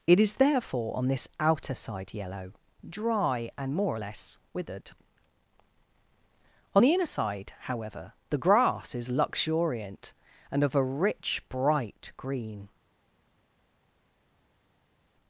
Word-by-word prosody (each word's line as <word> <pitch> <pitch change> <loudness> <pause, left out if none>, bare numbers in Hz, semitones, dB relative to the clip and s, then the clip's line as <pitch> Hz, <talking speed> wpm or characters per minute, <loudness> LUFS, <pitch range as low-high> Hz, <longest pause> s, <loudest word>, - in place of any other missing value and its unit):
It 175 +3 +9
is 215 -1 +7
therefore 245 - +1
on 125 0 0
this 135 -1 +2
outer 155 -3 +1
side 95 -5 -3
yellow, 95 -2 -8 0.3
dry, 195 - -1
and 135 0 -4
more 195 - 0
or - - -5
less 105 -1 -4 0.2
withered. - - -8 1.8
On 200 - +8
the 270 +6 +7
inner 365 -1 +2
side, 100 - +1
however, 115 -4 -7 0.2
the - - 0
grass - - +4
is 120 0 -3
luxuriant 125 - -1 0.4
and 140 +1 +2
of 145 0 0
a 135 - +5
rich 140 +10 -1
bright 130 -3 -1
green. 110 -7 -7
130 Hz, 115 wpm, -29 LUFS, 110-170 Hz, 1.8 s, It